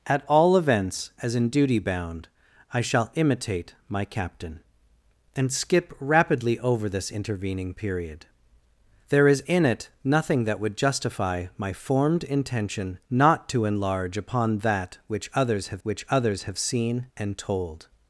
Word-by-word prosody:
At 140 0 +2
all 160 +5 +7
events, 110 - +1
as 120 -1 -2
in 120 -1 +2
duty 140 -2 +3
bound, 85 -5 -5 0.5
I 120 - +1
shall 115 -2 +1
imitate 125 - -1
my 100 0 -3
captain, 85 -5 -8 0.7
and 130 -1 0
skip 175 +5 +1
rapidly 140 -5 +3
over 120 -3 0
this 95 -1 -4
intervening 95 -4 -5
period. 90 -7 -7 0.8
There 145 0 +7
is 140 -1 +5
in 175 -1 +3
it 115 -7 0
nothing 150 -2 +2
that 105 -2 -2
would 105 -1 -4
justify 105 -10 -1
my 100 -2 -5
formed 145 - +1
intention 110 -9 -3
not 145 +5 +5
to 120 -5 +1
enlarge 95 -2 -2
upon 110 -1 -1
that 100 -4 -1
which 105 -2 -5
others 115 -8 +1
have 100 -3 -11
which 105 -2 -5
others 115 -8 +1
have 95 -3 -9
seen 120 +2 -1
and 100 -2 -6
told. 90 -5 -5
110 Hz, 145 wpm, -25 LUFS, 95-135 Hz, 0.8 s, all